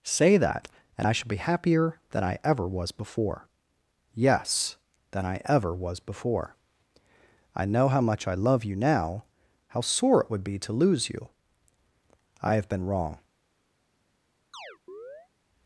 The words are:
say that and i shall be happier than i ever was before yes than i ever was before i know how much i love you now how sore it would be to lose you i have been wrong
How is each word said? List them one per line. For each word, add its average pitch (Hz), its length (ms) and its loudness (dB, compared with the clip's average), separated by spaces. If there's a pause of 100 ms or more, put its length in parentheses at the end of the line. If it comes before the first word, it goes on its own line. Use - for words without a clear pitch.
say 185 340 4
that - 300 0 (300)
and 104 100 0
i 107 80 4
shall 113 160 -4
be 104 80 -2
happier 165 600 2 (120)
than 107 120 0
i 92 220 -2
ever 127 220 2
was 92 260 -4
before - 560 -4 (680)
yes - 600 2 (340)
than 95 160 -2
i 92 180 -2
ever 98 300 2
was 90 240 -6
before - 560 -4 (1000)
i 95 100 -2
know 117 240 2
how 131 120 2
much 110 260 0
i 92 80 -2
love 113 280 2
you 101 140 -6
now 104 480 0 (440)
how 120 120 -4
sore 240 400 2
it - 100 -4
would 98 140 -4
be 101 160 -6
to - 120 -8
lose 156 360 2
you - 220 -10 (1080)
i 110 140 0
have 104 140 -2
been 92 160 -4
wrong 87 340 -2 (2500)